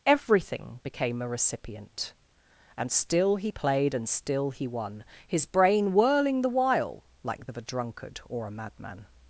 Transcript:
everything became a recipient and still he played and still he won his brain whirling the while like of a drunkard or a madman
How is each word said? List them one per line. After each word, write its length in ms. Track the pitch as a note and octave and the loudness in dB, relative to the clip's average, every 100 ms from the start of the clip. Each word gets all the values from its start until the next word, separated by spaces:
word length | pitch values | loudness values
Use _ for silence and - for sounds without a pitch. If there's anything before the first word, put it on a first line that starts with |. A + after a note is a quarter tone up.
everything 720 | - C#4+ - G#3 - B2 G#2+ B2 | 4 2 6 4 4 -10 -10 -10
became 380 | C3+ - B2+ A#2+ | -12 -2 -2 0
a 60 | B2 | -4
recipient 840 | A#2+ - B2 - G#2 G2+ - - _ _ _ _ _ _ | -2 -2 -2 -10 -12 -14 -10 -10 _ _ _ _ _ _
and 160 | - B2 | -6 -2
still 440 | - - E3+ F#3+ | -2 2 2 4
he 160 | G3+ G#3 | 2 -2
played 420 | - C#3+ C#3 C#3+ | -2 0 2 2
and 160 | C3 A2+ | 0 -4
still 400 | - - C3+ C#3 | -6 -2 -2 -2
he 180 | C3 C3 | -4 -6
won 360 | A#2 G#2 G#2+ - - - | -4 -6 -10 -16 -20 -4
his 180 | E3 | -4
brain 480 | - F#3 F#3 G#3 G3+ | 0 4 6 6 4
whirling 480 | F#3 A#3+ C#4+ C#4+ C4 | 4 4 4 2 2
the 80 | B3+ | 0
while 540 | B3+ C4 A3 G2+ A1+ _ _ | 2 2 2 0 -6 _ _
like 220 | B2 G#2+ A2 | -8 -6 -8
of 80 | A#2 | -10
a 40 | |
drunkard 600 | A2 B2+ A#2+ - G#2+ - - | -6 -4 -6 -8 -14 -14 -10
or 160 | B2 G#2+ | -8 -8
a 60 | |
madman 540 | G#2+ A2 - G2+ G2+ G#2 - | -10 -12 -12 -14 -14 -18 -20